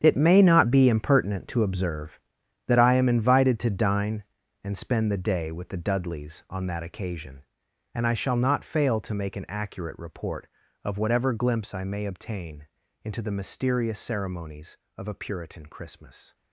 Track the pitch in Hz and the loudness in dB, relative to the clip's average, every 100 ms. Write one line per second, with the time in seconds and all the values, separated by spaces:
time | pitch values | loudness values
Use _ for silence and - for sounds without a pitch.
0 | 160 - 156 190 185 170 117 135 131 110 | 4 6 6 8 8 6 6 6 6 4
1 | - 139 95 98 - 120 104 90 90 76 | 4 2 2 -4 -2 0 0 0 -2 -4
2 | 78 - _ _ _ _ - 117 120 127 | -8 -14 _ _ _ _ 0 4 6 6
3 | 127 120 110 131 131 117 120 95 104 101 | 4 2 4 4 4 2 0 2 2 2
4 | 104 107 - _ _ _ 98 101 - 117 | -2 -6 -10 _ _ _ -8 -8 -2 0
5 | 110 98 98 92 80 82 87 90 90 98 | 0 0 0 -2 -2 -6 -6 -4 -2 -2
6 | 85 80 73 - _ 95 92 85 82 - | -2 -8 -8 -14 _ -6 -4 -4 -6 -6
7 | 92 85 69 67 _ _ _ _ _ 120 | -6 -6 -10 -18 _ _ _ _ _ -4
8 | 117 117 135 120 127 143 - 160 139 113 | -2 0 0 0 2 0 -2 0 0 0
9 | - 104 98 101 - 104 107 - 82 - | -2 -4 -4 -6 -8 -6 -6 -6 -8 -8
10 | 82 - 101 78 _ _ _ _ 107 98 | -12 -8 -6 -6 _ _ _ _ -8 -2
11 | 107 120 131 113 123 117 107 95 95 101 | 0 0 0 0 0 0 -4 -6 -6 -4
12 | 101 92 - 104 85 76 71 _ _ _ | -6 -8 -8 -8 -8 -12 -18 _ _ _
13 | 110 113 107 101 95 - 131 123 117 104 | -8 -6 -4 -4 -6 -2 0 2 0 -4
14 | - 107 95 90 80 76 76 - _ - | -4 -4 -4 -6 -8 -12 -16 -20 _ -10
15 | 104 101 - 95 82 - 76 - 85 - | -8 -8 -8 -8 -8 -14 -16 -14 -14 -14
16 | 76 - - _ _ | -18 -18 -20 _ _